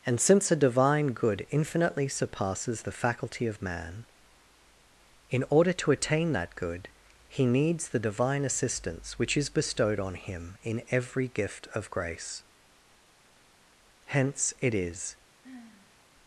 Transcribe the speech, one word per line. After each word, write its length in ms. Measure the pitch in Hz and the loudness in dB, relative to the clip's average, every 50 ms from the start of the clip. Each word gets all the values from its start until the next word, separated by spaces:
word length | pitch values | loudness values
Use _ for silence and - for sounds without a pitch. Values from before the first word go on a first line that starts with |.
| - | 0
And 140 | 135 120 117 | 0 0 2
since 320 | - - 196 202 - - | 6 6 6 6 8 4
a 40 | 175 | 4
divine 540 | 147 143 131 117 127 131 139 147 151 147 139 | 6 4 6 6 6 6 6 6 4 2 0
good 360 | 113 - - 113 101 92 - - | 0 2 2 0 2 0 -4 -2
infinitely 560 | - 147 156 - - 170 170 - - 143 139 | 0 0 0 2 0 0 0 2 0 -2 -2
surpasses 760 | 139 - - 131 - - - 104 95 95 - - 127 117 - - | -2 0 -2 -2 -2 -2 -4 -2 -2 -2 -4 -4 -4 -6 -4 -6
the 80 | 101 | -10
faculty 540 | - - - 120 117 - - 113 - - 123 | -6 0 0 0 0 -2 -6 -10 -4 -4 -4
of 160 | 113 104 - | -4 -2 -4
man 440 | 101 92 85 85 82 82 90 110 117 - - - - - - - _ _ _ _ - _ _ _ _ _ _ _ - - - - _ _ | -6 -6 -6 -6 -8 -10 -12 -14 -16 -16 -20 -20 -20 -20 -20 -20 _ _ _ _ -20 _ _ _ _ _ _ _ -20 -20 -20 -20 _ _
in 160 | - 127 135 - | -2 -2 0 4
order 240 | 143 151 170 180 175 | 6 6 6 6 2
to 180 | - - - | 0 2 2
attain 420 | 135 - - - 156 156 170 170 139 | 2 2 2 0 2 2 2 2 0
that 220 | 92 85 - - | -2 -2 -4 -6
good, 340 | - 92 85 85 90 98 - - - - - - - - | -6 -4 -4 -4 -6 -10 -16 -20 -20 -20 -20 -20 -20 -20
he 180 | - - - 135 | -10 0 2 2
needs 440 | 123 120 131 147 160 170 156 - - | 4 4 4 4 2 0 -2 -4 -4
the 100 | - 120 | -4 -2
divine 440 | 107 110 98 123 123 131 139 143 143 | -2 -2 0 0 0 0 0 -2 -2
assistance 760 | 127 - - 139 120 - - - 90 82 85 - - - | -2 -2 -2 -2 -2 -2 -4 -6 -8 -8 -8 -12 -12 -4
which 200 | - 120 - - | -4 -2 0 0
is 120 | 151 143 - | -2 -2 0
bestowed 500 | - 135 - - - - 120 104 107 98 | 0 -2 -2 0 0 0 0 2 2 -2
on 160 | 98 95 92 | -2 -4 -6
him 420 | 87 - - 95 82 85 85 98 - | -8 -8 -8 -8 -8 -10 -12 -14 -10
in 200 | - 113 110 117 - - | -6 -4 -4 -4 -2 0
every 360 | 127 127 123 - - 135 131 | -2 -2 -2 -2 -4 -4 -4
gift 400 | 123 - - 101 95 - - - - - | -2 -2 -4 -4 -4 -6 -12 -16 -8 -8
of 160 | 110 98 - | -8 -6 -4
grace. 540 | - 101 87 85 80 - - - - - - _ _ _ _ _ _ _ _ _ - _ _ _ _ _ _ _ _ _ _ _ _ _ _ _ _ _ _ _ _ _ _ | -6 -4 -4 -4 -8 -10 -10 -12 -12 -14 -16 _ _ _ _ _ _ _ _ _ -20 _ _ _ _ _ _ _ _ _ _ _ _ _ _ _ _ _ _ _ _ _ _
Hence 480 | - - 143 131 139 139 - - - - - | 0 2 2 2 2 0 -2 -2 -2 -2 0
it 160 | - 127 107 | -2 0 2
is 420 | 98 90 87 85 92 - - - _ _ _ _ _ _ 254 262 240 233 226 208 196 190 _ _ _ _ _ _ - - | 2 -2 -2 -4 -8 -10 -12 -12 _ _ _ _ _ _ -18 -18 -18 -18 -20 -20 -20 -20 _ _ _ _ _ _ -20 -20